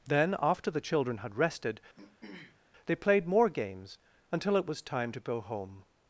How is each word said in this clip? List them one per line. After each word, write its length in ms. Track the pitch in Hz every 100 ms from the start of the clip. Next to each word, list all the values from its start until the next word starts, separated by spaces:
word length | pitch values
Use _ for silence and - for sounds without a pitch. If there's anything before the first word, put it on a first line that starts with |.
| -
Then, 280 | 147 165 196
after 300 | 147 180 -
the 100 | 156
children 380 | - 156 123 113
had 180 | 120 101
rested, 420 | 160 - 120 107 - - - _ 104 175 - _ _ - -
they 80 |
played 320 | 165 202 202 175
more 240 | 196 233
games, 480 | 147 104 95 98 - _ _ _
until 240 | 170 202 202
it 80 |
was 160 | 180 156
time 300 | - 131 120
to 100 | 117
go 180 | - 117
home. 460 | 98 107 98 98 - _